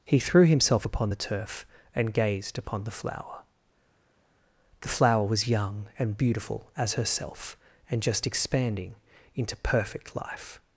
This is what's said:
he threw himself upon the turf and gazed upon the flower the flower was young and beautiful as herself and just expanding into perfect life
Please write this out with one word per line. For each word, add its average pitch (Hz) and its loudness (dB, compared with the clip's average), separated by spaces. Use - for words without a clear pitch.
he 139 4
threw 175 8
himself 135 4
upon 107 0
the 101 0
turf - -6
and 113 0
gazed 104 0
upon 104 -6
the 110 -6
flower - -10
the - -8
flower 113 4
was 110 0
young 104 -2
and 107 -2
beautiful - -2
as 113 -2
herself - -6
and 117 0
just - 0
expanding 110 -2
into 117 -4
perfect - -2
life - -12